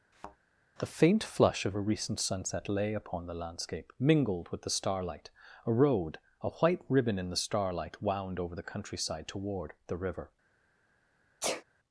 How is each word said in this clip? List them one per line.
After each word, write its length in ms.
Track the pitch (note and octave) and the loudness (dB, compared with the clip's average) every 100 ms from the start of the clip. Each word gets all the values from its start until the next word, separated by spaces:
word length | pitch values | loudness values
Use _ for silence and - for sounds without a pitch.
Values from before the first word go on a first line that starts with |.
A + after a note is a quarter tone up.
| _ _ - _ _ _ _ - | _ _ -20 _ _ _ _ -8
The 140 | - | -8
faint 300 | - D#3+ A3 | 4 6 6
flush 420 | - - G#2 - | 0 6 6 6
of 100 | G#2 | -2
a 60 | G2+ | -2
recent 380 | G2+ G#2 - G#2 | 0 -2 -2 -4
sunset 500 | - F#2+ - F2+ - | -2 -2 -4 -6 -2
lay 240 | G2 G#2 | -2 0
upon 320 | G#2+ - F2 | -2 -4 -6
the 80 | E2+ | -6
landscape, 580 | E2+ E2 E2+ - F2 - - | -6 -6 -8 -6 -8 -10 2
mingled 500 | C3+ D#3 A2+ F2+ - | 6 6 4 0 -4
with 120 | - | -6
the 80 | - | -4
starlight. 640 | - G#2 F#2+ F2+ D#2 - - - - | -2 0 0 -2 -6 -14 -20 -20 -8
A 80 | - | 0
road 460 | A2+ C#3+ A2+ D#2+ - _ _ | 4 6 4 0 -8 _ _
a 80 | G#2 | -6
white 320 | - E3 F3+ - | 2 2 2 2
ribbon 300 | C3 A#2 F#2+ | 2 4 0
in 140 | F#2 | -2
the 120 | - | -4
starlight 600 | - G#2+ F#2+ F2 D#2+ - | -2 0 0 -2 -6 -2
wound 360 | G#2 G2 F#2+ F2+ | -2 0 -2 -4
over 160 | F2 | -4
the 160 | E2+ - | -6 -8
countryside 560 | G#2+ - - - D#2+ D#2 | -10 -8 -6 -4 -6 -6
toward 460 | G2+ G2+ F#2+ D#2 - - | -6 -4 -4 -6 -12 -8
the 80 | F2 | -4
river. 360 | F#2 E2+ D2 _ _ _ _ _ _ _ _ _ _ _ - - - _ _ | -2 -4 -10 _ _ _ _ _ _ _ _ _ _ _ -4 -4 -10 _ _